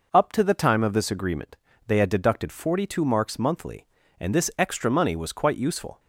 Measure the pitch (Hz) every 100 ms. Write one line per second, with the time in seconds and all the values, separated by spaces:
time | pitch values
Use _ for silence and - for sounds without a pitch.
0 | _ 180 - - 190 190 147 110 110 107
1 | - 95 95 78 - - _ _ - 104
2 | 98 101 113 107 82 - 160 180 202 -
3 | 147 110 110 - 123 165 65 53 _ _
4 | _ _ 90 139 - - 180 - 120 143
5 | 143 82 80 - 147 - 131 - - -